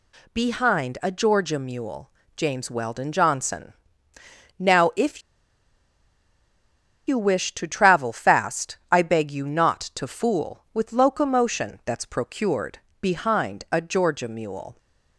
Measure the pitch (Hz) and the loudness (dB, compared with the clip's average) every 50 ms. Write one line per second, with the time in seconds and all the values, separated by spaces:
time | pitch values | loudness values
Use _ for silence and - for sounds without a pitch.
0 | _ _ _ - _ _ _ 233 233 247 220 - 247 240 208 165 131 127 127 - | _ _ _ -20 _ _ _ -2 -2 -2 -2 0 0 2 2 2 -2 -4 -6 -4
1 | - 190 185 - 233 214 214 202 185 151 156 143 135 127 123 123 117 104 73 69 | -6 -6 -2 0 2 4 4 2 2 0 -4 -4 -4 -6 -8 -8 -8 -8 -10 -12
2 | - _ _ _ _ _ _ - 165 151 131 127 123 - 123 117 113 113 117 127 | -14 _ _ _ _ _ _ -4 -2 -2 -2 -4 -8 -6 -6 -6 -6 -6 -6 -6
3 | 131 151 151 190 175 160 143 131 - - - 82 - - _ _ _ _ _ _ | -8 -4 2 2 4 4 2 0 -4 -6 -8 -8 -12 -18 _ _ _ _ _ _
4 | _ _ _ - - - - - _ _ _ _ 185 190 185 180 170 170 - - | _ _ _ -20 -20 -20 -20 -20 _ _ _ _ 2 4 6 6 6 4 4 0
5 | - 202 - - _ _ _ _ _ _ _ _ _ _ _ _ _ _ _ _ | -2 -2 -2 -10 _ _ _ _ _ _ _ _ _ _ _ _ _ _ _ _
6 | _ _ _ _ _ _ _ _ _ _ _ _ _ _ _ _ _ _ _ _ | _ _ _ _ _ _ _ _ _ _ _ _ _ _ _ _ _ _ _ _
7 | _ - 277 240 202 202 190 185 - - _ - 180 160 - - 214 190 185 151 | _ -2 -2 0 2 2 2 2 -2 -6 _ -8 -10 -10 0 6 8 8 8 6
8 | 135 117 - - - 196 165 123 107 120 - - - - - _ _ _ 180 180 | 2 -6 -8 2 4 6 6 6 4 -2 -8 -8 -10 -12 -14 _ _ _ 2 2
9 | 175 165 180 160 151 147 143 139 139 143 147 165 165 151 95 - - - _ - | 4 4 2 0 0 -2 -4 -6 -6 -4 0 2 2 2 2 -2 -10 -14 _ -10
10 | - 127 - - - 233 214 160 - - - _ _ _ _ 220 220 - 226 247 | -10 -10 -8 -4 -2 0 0 0 -4 -6 -10 _ _ _ _ -6 -6 -2 2 2
11 | 262 277 269 - 294 277 262 247 240 226 - - 113 101 - - _ - 117 - | 2 2 4 0 -2 2 2 2 2 0 -2 -6 -8 -8 -10 -10 _ -6 -6 -6
12 | - _ - 135 120 _ - - 214 196 147 110 87 - - - _ _ _ _ | -8 _ -6 -6 -6 _ -6 -4 -2 -2 -2 -2 -4 -8 -12 -18 _ _ _ _
13 | - 190 175 151 - 226 220 196 143 98 101 98 - _ - 165 170 165 - 190 | -4 -4 -4 -2 -2 -2 -2 0 -2 -4 -8 -14 -6 _ -4 -4 -4 -2 -2 0
14 | 180 165 147 - 127 113 110 113 110 101 95 92 - - 120 _ _ _ _ _ | 0 0 0 -4 -8 -10 -10 -10 -10 -10 -10 -12 -12 -14 -18 _ _ _ _ _
15 | _ _ _ | _ _ _